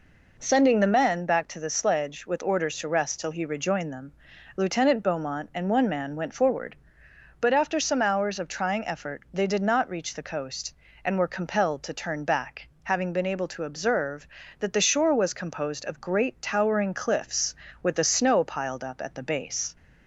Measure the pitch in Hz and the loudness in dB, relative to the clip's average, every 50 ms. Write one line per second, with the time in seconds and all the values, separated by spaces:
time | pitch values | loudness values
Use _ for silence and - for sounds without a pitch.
0 | _ - - - _ _ _ - - - 262 269 269 262 240 214 202 196 208 247 | _ -20 -20 -20 _ _ _ -12 0 2 4 6 8 6 6 6 6 6 6 6
1 | 277 214 175 175 175 170 170 170 160 - - 165 156 156 - - - 214 175 151 | 6 4 2 0 2 2 2 2 2 -2 -10 -6 -6 -4 -4 2 2 4 4 4
2 | 147 143 143 - - - 147 - - 180 190 185 160 151 - - - 156 165 165 | 0 -2 -6 -12 -4 -4 -4 -2 0 0 2 2 0 -2 -4 -6 -4 0 0 0
3 | 147 - - - - 160 156 165 165 147 151 147 147 180 196 190 170 156 131 131 | 0 0 -4 -6 -6 -6 -4 -4 -4 -4 -4 -4 -2 -2 0 0 -2 -6 -8 -10
4 | 135 143 - _ - - - - - - - - 190 185 - 233 254 285 277 226 | -12 -16 -20 _ -20 -20 -20 -20 -20 -12 -4 -2 -2 0 2 2 4 4 2 2
5 | 202 196 170 165 156 147 143 147 156 - - 175 180 190 220 262 262 208 156 143 | 2 0 0 0 -2 -4 -4 -6 -8 -8 -6 -4 0 2 2 2 2 2 0 -2
6 | 139 139 147 156 165 - - - 254 262 202 139 120 - - - _ - _ _ | -4 -6 -4 -6 -6 -6 0 2 2 2 2 0 -6 -10 -14 -18 _ -20 _ _
7 | - - - - - - - _ - 240 254 285 302 - 330 311 - - 294 254 | -20 -20 -20 -20 -20 -20 -6 _ 2 2 4 4 2 2 0 -2 0 0 0 2
8 | 226 202 196 196 202 208 196 196 175 - - - 190 185 202 220 214 - 165 - | 2 2 2 2 0 -2 -4 -6 -8 -8 -4 -4 -2 -2 -2 -2 -4 -6 -8 -8
9 | - 147 143 - - - - 185 196 190 208 202 196 208 226 254 247 - 185 165 | -8 -10 -10 -10 -14 -8 -2 -2 0 0 0 0 2 2 2 2 2 0 -6 -8
10 | 156 - - - 147 - - 151 135 131 - - - - - _ _ - - - | -8 -8 -10 -10 -10 -6 -6 -6 -6 -6 -10 -10 -12 -12 -14 _ _ -20 -20 -6
11 | _ 185 190 190 180 170 - - 175 - - 208 196 160 151 135 - - 151 - | _ -2 2 2 0 0 0 -6 -6 -2 2 2 2 2 2 -2 -6 -10 -10 -8
12 | - 180 156 151 147 151 156 135 127 - _ - - - _ _ _ - 190 180 | -6 -6 -6 -4 0 0 0 0 0 -6 _ -18 -20 -20 _ _ _ -2 0 0
13 | 185 180 170 185 180 190 190 185 185 170 - - 160 147 147 156 170 226 247 185 | 0 0 0 0 0 0 -2 -2 -4 -4 -4 -6 -8 -6 -6 -2 0 0 2 2
14 | 147 139 143 151 - - - - - - - _ 208 196 - 214 196 - - 285 | 0 -2 -6 -12 -16 -20 -20 -20 -20 -20 -8 _ -6 0 0 2 2 4 4 4
15 | 311 330 294 233 196 170 - - 185 170 - - 147 147 147 - - - 160 - | 4 4 6 4 2 2 0 -6 -8 -8 -4 -4 -4 -4 -4 -6 -8 -8 -10 -8
16 | - 180 180 202 247 262 - _ - - - 208 208 220 214 208 202 190 180 - | -4 0 0 2 2 0 -4 _ -8 -2 0 2 2 4 2 2 0 0 -2 -2
17 | - - 202 135 - - - - - - - - - - - - - 180 165 - | 0 0 0 0 -2 -4 -4 -2 -2 -4 -6 -10 -20 -20 -20 -2 -2 0 0 2
18 | 160 - - - 247 262 254 190 160 - - 147 135 135 131 123 135 131 127 - | 0 2 2 2 4 4 4 4 2 2 -2 -4 -4 -4 -6 -6 -8 -10 -8 -8
19 | 147 139 - 131 131 131 160 135 82 - - - - - - _ - _ - _ | -10 -10 -8 -8 -4 -4 -4 -4 -4 -6 -6 -6 -6 -6 -10 _ -20 _ -20 _
20 | _ | _